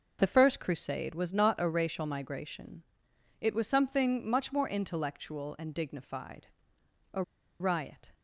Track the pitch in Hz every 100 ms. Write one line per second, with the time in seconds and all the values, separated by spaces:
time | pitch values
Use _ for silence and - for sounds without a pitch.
0 | _ - 196 262 269 - - 165 - 135
1 | 131 160 175 196 214 - 175 165 165 -
2 | 151 143 139 139 147 - - 170 _ _
3 | _ _ _ _ 220 214 214 269 269 277
4 | 262 254 214 247 - 285 277 202 202 165
5 | 151 - - 151 143 - 156 151 156 143
6 | - 131 - - - _ _ _ _ _
7 | _ 190 180 _ _ _ 185 170 135 -
8 | - -